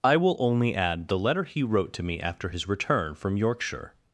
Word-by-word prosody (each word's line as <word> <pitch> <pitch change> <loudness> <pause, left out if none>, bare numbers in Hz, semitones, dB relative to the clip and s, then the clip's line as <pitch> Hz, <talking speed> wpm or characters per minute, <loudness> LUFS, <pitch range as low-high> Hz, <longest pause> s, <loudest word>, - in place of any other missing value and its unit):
I 135 +4 +7
will 180 +1 +4
only 120 -2 +3
add 85 -3 -1
the 95 -2 +1
letter 195 - +2
he 155 -4 -4
wrote 110 -7 +1
to - - -6
me 85 -1 -3
after 85 +3 -4
his 90 +2 -6
return 80 -6 0
from 95 +4 -3
Yorkshire. 115 +3 -2
100 Hz, 220 wpm, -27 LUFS, 85-120 Hz, -, I